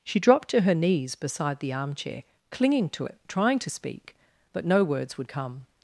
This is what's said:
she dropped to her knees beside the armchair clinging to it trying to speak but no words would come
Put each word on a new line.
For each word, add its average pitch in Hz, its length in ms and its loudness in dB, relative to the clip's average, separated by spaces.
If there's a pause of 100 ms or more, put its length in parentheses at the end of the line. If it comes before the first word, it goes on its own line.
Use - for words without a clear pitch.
she - 160 -2
dropped 254 300 6
to 247 120 2
her 185 140 4
knees 160 400 0
beside 143 440 -6
the 131 140 -6
armchair 139 500 -8 (260)
clinging 254 400 2
to - 160 -6
it - 140 -8 (100)
trying 233 320 0
to - 100 -8
speak - 480 -12 (360)
but - 140 -6
no 190 180 4
words 135 340 -2
would 131 120 -8
come 131 380 -8 (200)